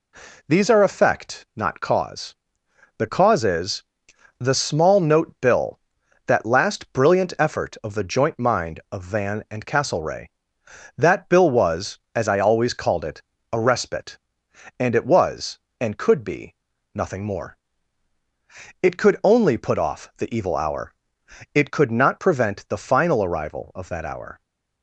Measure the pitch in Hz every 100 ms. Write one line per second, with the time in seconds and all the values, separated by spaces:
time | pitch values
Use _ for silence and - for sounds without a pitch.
0 | _ - - - - 170 208 214 196 -
1 | 165 78 - - _ - 98 - - 110
2 | 57 50 - _ _ _ _ _ _ _
3 | 113 - 196 202 110 82 92 - _ _
4 | _ _ _ _ 123 131 - 151 175 202
5 | 156 156 160 _ 127 95 58 - _ _
6 | _ _ - 120 110 127 180 - - -
7 | 143 185 180 - 151 - 78 - 110 104
8 | 92 127 151 - 120 104 82 78 _ 101
9 | 90 107 98 107 - 110 - 147 143 98
10 | 78 62 - _ _ _ _ - - -
11 | 151 190 _ 175 175 120 90 82 104 -
12 | _ 117 110 101 101 113 120 - 120 90
13 | 78 69 _ _ _ 117 117 120 - -
14 | - - _ _ _ _ - _ 123 113
15 | 120 170 87 58 - - _ _ 117 107
16 | - 190 101 67 55 _ _ _ _ 104
17 | 92 95 104 92 - _ _ _ _ _
18 | _ _ _ _ _ - - _ 185 175
19 | 208 - 185 240 190 113 - 101 78 -
20 | - _ 117 117 92 71 78 71 58 _
21 | _ _ _ - - 147 139 - 135 113
22 | 143 - 196 135 110 101 _ 104 - 131
23 | 170 131 92 82 76 69 - - 90 85
24 | 78 64 57 - _ _ _ _